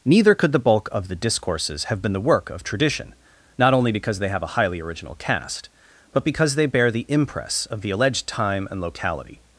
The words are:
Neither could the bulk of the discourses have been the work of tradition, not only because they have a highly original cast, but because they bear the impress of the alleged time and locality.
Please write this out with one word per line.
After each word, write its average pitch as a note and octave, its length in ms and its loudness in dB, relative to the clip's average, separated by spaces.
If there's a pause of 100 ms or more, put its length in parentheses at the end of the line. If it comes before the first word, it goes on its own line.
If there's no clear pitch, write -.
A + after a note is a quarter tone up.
Neither G3+ 300 6
could F3 180 2
the D3 80 2
bulk A2 320 2
of F#2 180 -4
the F#2 60 -6
discourses E2+ 720 -4
have G#2 160 -4
been G#2 120 0
the G2 60 0
work A#2 300 2
of - 140 -10
tradition, - 500 -2 (440)
not B2+ 160 6
only B2 180 2
because G#2 280 -2
they G2 100 -2
have F#2+ 120 -2
a E2 140 -8
highly F2+ 240 0
original D#2+ 360 -10
cast, - 520 -6 (440)
but C3+ 120 0
because D3+ 320 0
they D3+ 100 2
bear B2 240 4
the A#2 200 -4
impress - 560 -2
of G2+ 160 -8
the G#2+ 80 -4
alleged B2 360 0
time G2 460 -2
and F#2+ 80 -6
locality. E2 600 -6 (160)